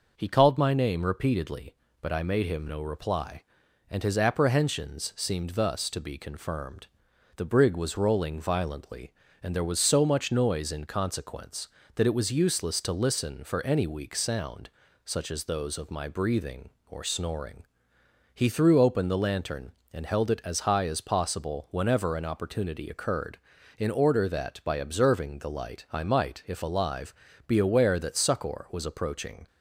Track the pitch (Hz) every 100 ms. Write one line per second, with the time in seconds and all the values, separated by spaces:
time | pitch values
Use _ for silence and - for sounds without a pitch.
0 | _ _ 104 - 143 135 139 135 123 87
1 | 87 95 135 104 78 71 62 _ _ _
2 | 76 78 85 104 90 78 76 73 76 73
3 | - 90 62 - _ _ _ _ _ 98
4 | 104 101 110 - 139 135 151 - 71 71
5 | - - - 92 87 90 104 65 - -
6 | 71 69 - 76 - 78 67 - - _
7 | _ _ _ - 85 123 135 85 82 -
8 | 104 107 80 78 85 90 82 71 - 62
9 | 64 _ _ _ 92 90 85 87 - 143
10 | 151 139 - 123 123 80 73 76 76 101
11 | 92 - - - - - - _ _ -
12 | 123 117 104 135 180 - 82 - - 87
13 | 127 - 78 65 - 87 - 151 85 76
14 | 69 - - 113 71 - - _ _ _
15 | - 85 - 80 - 80 73 78 78 76
16 | 73 92 98 120 73 64 - _ _ -
17 | - - 85 78 64 - - _ _ _
18 | _ _ _ - 123 - 165 156 127 110
19 | 90 95 101 98 - 69 65 _ _ 80
20 | 80 104 110 110 90 85 - 101 90 78
21 | - 95 82 82 76 73 - 90 98 123
22 | 92 80 80 80 87 - 92 76 73 -
23 | - 87 - - _ - - - 110 120
24 | 143 120 98 82 - - - 73 71 85
25 | 131 101 71 71 73 73 58 - - 80
26 | 85 131 73 - - 90 82 90 87 65
27 | - _ - - - 113 98 120 117 87
28 | 80 - - 135 76 - - 90 80 -
29 | 80 71 - - - _